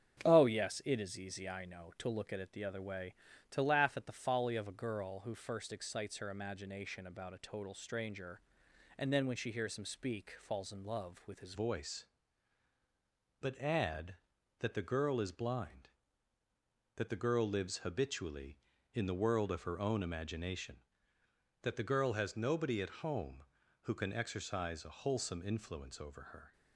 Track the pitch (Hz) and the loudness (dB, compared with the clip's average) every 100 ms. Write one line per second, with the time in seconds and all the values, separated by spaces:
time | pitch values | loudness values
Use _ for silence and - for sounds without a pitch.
0 | _ - - 165 127 110 95 - - 127 | _ 2 12 12 12 6 2 0 0 0
1 | 95 95 95 95 92 92 90 87 87 - | 0 -4 -8 -6 -6 -6 -8 -10 -14 -6
2 | 127 110 - 98 92 101 101 98 95 95 | -2 -2 -2 -4 -4 -4 -4 -2 -4 -4
3 | 92 - - - _ - 139 147 143 123 | -4 -10 -20 -20 _ 2 4 6 6 2
4 | - - - 127 123 117 101 95 113 107 | -8 -4 2 4 4 2 -2 -4 -2 -2
5 | 95 98 110 110 - 113 - 107 - 113 | -2 -6 -8 -8 -6 -6 -6 -8 -4 -4
6 | 104 - 104 98 101 98 98 98 98 - | -4 -4 -4 -4 -6 -6 -6 -6 -6 -8
7 | 92 90 92 92 - 107 98 95 - 117 | -8 -8 -8 -10 -8 -6 -6 -8 -4 -2
8 | 110 98 87 87 _ _ - - - - | -2 -6 -8 -12 _ _ -20 -20 -20 -4
9 | 139 139 131 120 120 110 107 - 101 - | 4 4 4 0 -2 -2 -2 -2 -8 -4
10 | 135 107 - - - 104 92 98 98 113 | -2 -4 -6 -18 -4 -4 -4 -8 -4 -4
11 | 90 87 - 95 95 92 113 90 - - | -4 -10 -12 -12 -10 0 0 0 -4 -10
12 | - _ _ _ _ _ _ _ _ _ | -12 _ _ _ _ _ _ _ _ _
13 | _ _ _ _ 135 123 139 160 98 78 | _ _ _ _ -4 -2 0 2 2 -2
14 | 85 92 _ _ _ _ 117 - 85 127 | -8 -12 _ _ _ _ -2 -2 0 2
15 | 147 127 98 - 117 127 90 - - _ | 2 2 0 0 -2 0 -4 -10 -20 _
16 | _ _ _ _ _ _ _ _ _ - | _ _ _ _ _ _ _ _ _ -6
17 | 113 98 120 120 107 101 92 - 92 90 | -4 0 2 4 4 2 0 -2 -2 0
18 | 135 - 87 73 69 76 _ _ _ 123 | 0 0 -4 -6 -10 -14 _ _ _ -2
19 | 92 90 110 113 101 87 - 85 104 110 | 0 4 4 6 4 0 -2 0 2 2
20 | 90 82 80 80 87 90 - 69 _ _ | 2 -2 -4 -4 -4 -4 -8 -12 _ _
21 | _ _ _ _ _ _ 123 - 104 135 | _ _ _ _ _ _ -4 -2 0 2
22 | 135 107 101 110 117 160 156 110 92 - | 4 2 0 0 0 2 2 0 0 -4
23 | 160 135 71 69 - _ _ _ - 110 | -2 -2 -4 -10 -20 _ _ _ -4 -2
24 | 98 110 113 104 - 95 87 80 82 - | 0 0 -2 -4 -2 -2 -2 -4 -10 -4
25 | 139 131 - 87 98 110 - 78 67 - | 0 0 0 -4 -2 -2 -2 -8 -8 -10
26 | 73 69 67 76 - _ _ | -10 -12 -14 -16 -18 _ _